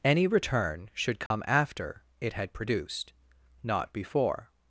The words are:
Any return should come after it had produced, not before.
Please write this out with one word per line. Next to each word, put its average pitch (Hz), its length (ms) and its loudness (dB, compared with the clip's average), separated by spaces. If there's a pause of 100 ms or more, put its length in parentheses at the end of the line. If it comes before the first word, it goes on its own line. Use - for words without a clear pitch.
Any 160 240 6
return 110 640 0
should - 260 -2
come 110 260 -2
after 135 580 0 (160)
it 117 140 -4
had 98 200 -6
produced, - 600 -4 (500)
not 107 300 -2
before. 110 580 -2 (200)